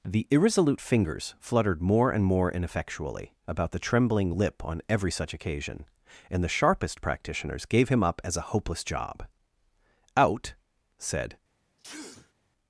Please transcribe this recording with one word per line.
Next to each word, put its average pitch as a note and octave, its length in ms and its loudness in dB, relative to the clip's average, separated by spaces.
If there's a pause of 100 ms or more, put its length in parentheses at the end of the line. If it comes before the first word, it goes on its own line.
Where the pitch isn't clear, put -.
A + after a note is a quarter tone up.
The G#2+ 280 -2
irresolute D#3+ 500 4
fingers E2+ 580 0
fluttered G#2 400 2
more G#2+ 300 4
and G2+ 160 2
more F#2 260 4
ineffectually D#2+ 840 -6 (120)
about E2+ 220 -2
the - 80 -6
trembling G#2+ 540 2
lip F2 360 0
on E2 240 -6
every F#2+ 220 0
such - 240 -6
occasion, D2 520 -8 (440)
and F2+ 120 0
the E2+ 60 0
sharpest - 520 0
practitioners - 640 -6
gave A#2+ 240 4
him A#2+ 160 2
up E2+ 180 0
as F2 140 -6
a - 180 -6
hopeless - 300 -4
job. - 420 -6 (920)
'Out?' - 380 2 (440)
said - 400 -6 (1300)